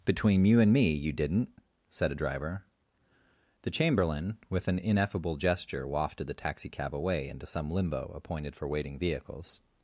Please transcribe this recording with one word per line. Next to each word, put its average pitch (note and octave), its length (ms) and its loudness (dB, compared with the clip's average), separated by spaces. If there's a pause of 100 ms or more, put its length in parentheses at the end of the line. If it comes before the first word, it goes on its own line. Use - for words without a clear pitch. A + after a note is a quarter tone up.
"Between F#2+ 420 4
you A2+ 140 8
and G#2+ 140 8
me, A#2+ 180 4
you D2+ 200 0
didn't," D#2 380 0 (400)
said E2 220 -2
a C#2+ 40 -4
driver. D2 520 -4 (960)
The - 60 -4
chamberlain, F#2+ 680 0 (100)
with F#2 200 -2
an F#2 120 0
ineffable G2 560 0
gesture, D2 500 -2
wafted D2 420 -4
the C#2+ 60 -6
taxicab C#2+ 600 -6
away D2 340 -2
into C2+ 180 -10
some D#2 240 -4
limbo E2 460 -2
appointed D2+ 400 -8
for C#2+ 120 -8
waiting C#2+ 300 -4
vehicles. D#2 600 -4 (240)